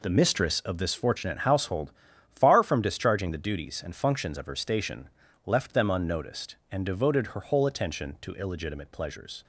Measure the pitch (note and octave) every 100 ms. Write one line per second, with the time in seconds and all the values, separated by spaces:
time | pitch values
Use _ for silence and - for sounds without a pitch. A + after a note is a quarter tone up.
0 | F#2+ F#2+ E3+ - E2 - - E2+ F#2 -
1 | B2 A#2 F#2 D2+ B2+ C#3+ - E2+ C#2+ _
2 | _ - _ - C3+ G3+ G#3 C3+ G2+ -
3 | A#2+ G#2 F#2 D#2+ G2+ G2 C2+ - F2 -
4 | C3+ C#3 E2 C#2+ C#2 C#2 - A2 - A#1
5 | C2 _ _ _ - A#2+ - B2+ G#2 F#2
6 | E2+ E2 C#2+ - - - _ G2 F#2+ F#2
7 | C#3 C#3 A2+ G2+ - C#3+ C#3 - F2+ -
8 | C#2+ D2 - - F#2+ E2+ E2 D2 C#2+ -
9 | D#2 - - -